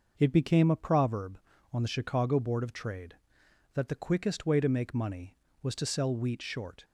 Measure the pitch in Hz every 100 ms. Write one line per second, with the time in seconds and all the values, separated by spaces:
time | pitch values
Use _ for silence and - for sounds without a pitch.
0 | _ _ 143 160 135 165 160 156 - 156
1 | 131 110 92 98 _ _ _ 123 117 -
2 | - 131 123 139 120 120 120 - 113 92
3 | 87 - _ _ _ _ _ - 131 147
4 | - 180 208 - 160 147 143 127 120 120
5 | 110 90 90 _ _ _ 135 - 139 -
6 | 131 120 123 120 - 135 92 - _